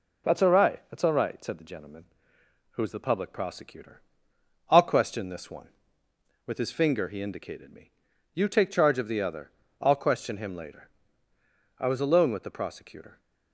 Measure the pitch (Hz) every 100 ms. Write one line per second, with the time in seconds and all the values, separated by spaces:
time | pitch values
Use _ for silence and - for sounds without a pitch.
0 | _ _ - 175 185 180 165 - _ -
1 | 170 151 101 - - 85 80 85 73 78
2 | - _ _ _ _ _ _ - 110 104
3 | - 101 87 - 92 - - 80 73 -
4 | _ _ _ _ _ _ _ 165 170 139
5 | 110 120 92 90 - 78 - _ _ _
6 | _ _ _ _ - 117 113 - 156 117
7 | 87 101 101 87 - 76 69 - - _
8 | _ _ _ 165 202 - 196 - 151 127
9 | 107 110 95 78 69 _ _ _ - 143
10 | 151 123 - 104 104 87 78 - - _
11 | _ _ _ _ _ _ _ _ 127 131
12 | 139 175 151 101 - - 95 - - -
13 | - _ _ _ _